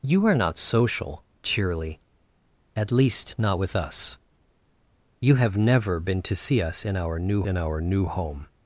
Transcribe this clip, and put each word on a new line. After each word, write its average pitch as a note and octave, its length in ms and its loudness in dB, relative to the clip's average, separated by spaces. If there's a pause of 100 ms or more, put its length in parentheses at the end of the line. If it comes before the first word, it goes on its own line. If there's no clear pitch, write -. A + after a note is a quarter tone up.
You F3+ 220 2
are G#3 100 4
not F2+ 220 0
social," A2+ 640 0 (220)
cheerily, E2 560 -2 (760)
"at G#2+ 160 -2
least B2 460 2
not G2 240 0
with F#2 160 -2
us; - 440 -4 (1000)
you C3+ 160 4
have A2+ 200 2
never G#2+ 420 2
been F#2 240 -2
to - 140 -4
see B2 260 2
us D#2+ 220 -4
in G2 120 -2
our E2 220 -2
new G2 260 0
in F#2 120 -2
our D#2+ 240 -2
new F#2 260 2
home." D2+ 440 -6 (160)